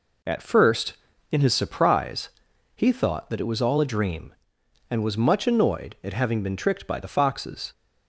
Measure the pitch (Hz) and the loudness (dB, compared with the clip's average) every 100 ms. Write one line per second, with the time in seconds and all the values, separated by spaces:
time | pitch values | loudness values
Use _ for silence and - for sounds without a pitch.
0 | _ _ - 82 - 226 127 113 - - | _ _ -6 -6 2 6 6 4 -6 -12
1 | _ _ _ 147 135 - 101 - 165 101 | _ _ _ 2 2 2 -4 2 2 2
2 | 64 57 - _ _ _ _ _ 240 247 | -2 -10 -12 _ _ _ _ _ 0 2
3 | 95 78 - 107 101 110 120 147 143 107 | -2 -2 -6 -4 -4 0 0 2 0 0
4 | 101 85 - _ _ _ _ _ _ 117 | -2 -4 -12 _ _ _ _ _ _ -2
5 | 110 104 120 196 - 233 139 85 67 - | 0 2 2 2 2 2 2 0 -8 -10
6 | 98 98 120 113 98 95 196 - - - | -8 -2 0 0 -2 -2 -2 -2 -6 -8
7 | - - 139 - - - - _ _ _ | -4 0 0 0 -12 -12 -16 _ _ _